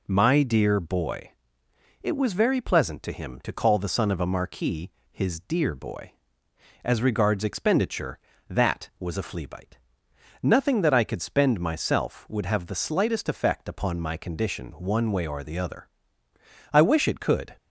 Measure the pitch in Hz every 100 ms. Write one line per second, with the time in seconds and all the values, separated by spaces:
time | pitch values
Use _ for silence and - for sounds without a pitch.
0 | - 98 113 147 135 110 104 101 85 92
1 | 76 50 - _ _ _ _ _ _ _
2 | - 269 262 180 233 262 - 175 95 76
3 | - - 71 65 - - 117 104 95 -
4 | 104 90 90 92 90 - 156 80 87 _
5 | _ - 95 85 _ 175 127 69 64 50
6 | - _ _ _ _ _ _ _ - 117
7 | 127 113 104 101 104 - 214 175 90 -
8 | 65 - _ _ _ 95 117 - - _
9 | 87 85 - 87 71 - - - _ _
10 | _ _ _ _ 131 240 285 240 165 131
11 | 110 98 - - 139 101 85 80 - 123
12 | 60 - - 104 90 104 87 95 - 160
13 | 226 226 - - 107 - - - 95 87
14 | 80 80 87 80 - - 60 76 90 110
15 | 117 98 80 71 71 85 90 - - _
16 | _ _ _ _ _ - - 147 175 214
17 | - 82 - 71 - - _